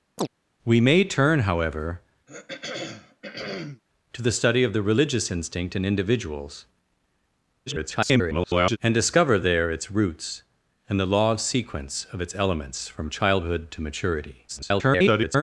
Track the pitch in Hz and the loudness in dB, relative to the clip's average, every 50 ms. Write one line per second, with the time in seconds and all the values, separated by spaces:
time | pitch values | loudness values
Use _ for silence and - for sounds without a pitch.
0 | _ _ _ - 143 - _ _ _ _ _ _ _ 117 117 120 117 131 156 185 | _ _ _ -6 -6 -6 _ _ _ _ _ _ _ 4 4 6 6 6 6 4
1 | 196 190 - - 135 151 165 147 107 98 87 85 82 80 73 78 76 82 87 - | 2 2 2 2 2 4 4 2 2 0 0 0 0 -2 -2 -4 -6 -6 -8 -10
2 | _ _ _ _ _ _ - - - - - - - - - - - - 107 104 | _ _ _ _ _ _ -20 -20 -16 -16 -16 -14 -12 -12 -10 -10 -10 -12 -14 -18
3 | - _ _ _ - - - - - 208 196 190 160 147 135 - _ _ _ _ | -20 _ _ _ -18 -16 -14 -12 -10 -10 -8 -10 -10 -12 -14 -18 _ _ _ _
4 | _ _ - - 117 123 110 - - 120 117 127 127 113 95 110 98 101 110 117 | _ _ -12 0 0 0 2 4 2 2 4 4 2 2 2 0 2 2 4 4
5 | 156 147 131 110 - - 95 87 82 - - 90 90 90 - 101 92 98 104 98 | 2 2 0 -2 -2 -2 -4 -6 -6 -6 -6 -6 -6 -4 -4 -2 0 0 0 0
6 | 95 92 123 123 - 82 73 73 73 73 - - - _ _ _ _ _ _ _ | 0 0 0 -2 -2 -8 -8 -10 -10 -12 -14 -18 -20 _ _ _ _ _ _ _
7 | _ _ _ _ _ _ _ _ _ _ _ _ _ - - 80 78 - - - | _ _ _ _ _ _ _ _ _ _ _ _ _ -8 -8 -8 -8 -6 -2 -2
8 | 110 - 135 117 90 82 76 82 90 - 90 87 87 95 113 - - 117 113 117 | 2 4 4 4 4 2 0 -2 0 2 2 2 4 2 0 0 0 2 2 2
9 | 107 - - 165 175 143 113 95 85 90 87 85 82 82 82 80 - - 98 107 | 0 4 4 4 4 4 2 2 4 2 2 2 2 0 -2 -6 -8 -4 0 0
10 | 107 90 80 - - - - - _ _ _ _ _ _ _ _ _ - 104 95 | 0 0 -2 -6 -12 -12 -12 -14 _ _ _ _ _ _ _ _ _ -4 -2 -2
11 | 95 92 101 101 110 113 113 107 - - - 127 117 - - 78 69 67 - - | 0 2 2 4 4 2 0 0 -4 -2 -2 -4 -4 -4 -8 -10 -10 -8 -10 -12
12 | - - - 95 87 85 - 98 98 95 90 78 69 67 64 - - - - - | -12 -10 -8 -8 -8 -6 -2 -2 0 0 0 -2 -4 -8 -10 -12 -12 -12 -10 -8
13 | 80 76 - - 110 98 98 98 85 85 85 82 82 80 - - 78 76 71 - | -8 -8 -4 0 2 2 2 2 0 -2 -4 -4 -6 -10 -10 -8 -8 -8 -6 -4
14 | - 92 85 76 69 67 - _ _ - - - - - 101 98 - 131 139 180 | -2 -2 -2 -2 -6 -10 -18 _ _ -18 -16 -16 -4 -2 -2 2 4 2 4 4
15 | 185 208 208 214 - - - 139 | 6 4 4 4 2 2 2 0